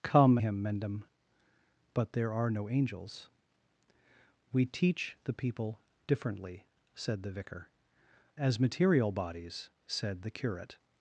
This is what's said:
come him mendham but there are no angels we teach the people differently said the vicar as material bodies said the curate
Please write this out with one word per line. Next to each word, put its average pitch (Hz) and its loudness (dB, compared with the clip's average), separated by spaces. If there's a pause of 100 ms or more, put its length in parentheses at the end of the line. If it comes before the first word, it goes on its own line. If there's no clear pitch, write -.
come 131 8
him 104 0
mendham 104 -4 (880)
but 117 0
there 117 -2
are 117 0
no 104 -2
angels 113 -2 (1200)
we 127 4
teach - -2
the 120 -4
people 110 -6 (260)
differently 95 -4 (300)
said 104 -6
the 98 -8
vicar 92 -12 (680)
as 131 0
material 127 4
bodies 87 -8 (160)
said 95 -6
the 107 -8
curate 90 -6 (240)